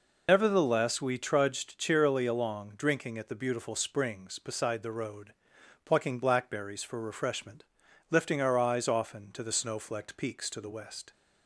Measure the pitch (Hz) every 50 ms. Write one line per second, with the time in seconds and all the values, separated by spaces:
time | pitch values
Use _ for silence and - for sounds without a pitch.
0 | _ _ _ _ _ - 185 196 220 214 196 190 156 123 117 113 113 120 - -
1 | 143 131 127 123 - - - 143 139 135 131 - - - - - - - 165 156
2 | 151 143 135 131 123 120 117 120 120 110 107 104 101 107 104 104 139 147 143 127
3 | - 127 113 110 107 - 113 110 131 131 123 117 - - 110 - - - - 147
4 | 135 120 104 95 95 92 - - _ - - - 139 120 117 113 101 117 110 117
5 | 113 107 104 104 104 104 - _ _ _ _ - - - - _ _ - 160 151
6 | - 147 127 120 127 131 127 123 - _ - 104 101 101 101 98 - - - 117
7 | 113 110 101 - - 127 117 - - 101 110 - - _ _ _ _ _ - _
8 | _ _ 160 165 - - 165 143 135 131 127 123 123 120 120 123 117 - 117 113
9 | 113 - - 107 101 101 - - 117 113 107 - - 113 110 107 - - 113 104
10 | 104 - - - - 123 110 - - - - 117 107 104 107 110 104 - - -
11 | - - _ _ _ _ _ _ _